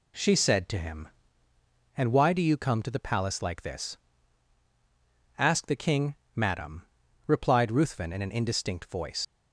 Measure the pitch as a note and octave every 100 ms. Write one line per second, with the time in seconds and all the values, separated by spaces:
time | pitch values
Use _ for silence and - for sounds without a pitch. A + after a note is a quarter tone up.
0 | _ - - G3 - G2+ F2 G2 E2 D#2
1 | D#2+ _ _ _ _ _ _ _ _ -
2 | A#2+ C3 D3+ F3+ D#3+ D3+ - A2+ A2+ -
3 | - G#2 G2 - F#2 F2 - C2 - -
4 | _ _ _ _ _ _ _ _ _ _
5 | _ _ _ - C#3 E3 - C#3+ - C#3+
6 | D3 D3 _ - G#2 F2+ D2 E2 - _
7 | _ _ - D3+ - B2 A#2 A#2+ E3 -
8 | E2+ F#2+ G2 A2+ A2+ A2 - F2+ - F#2
9 | D2+ - - _ _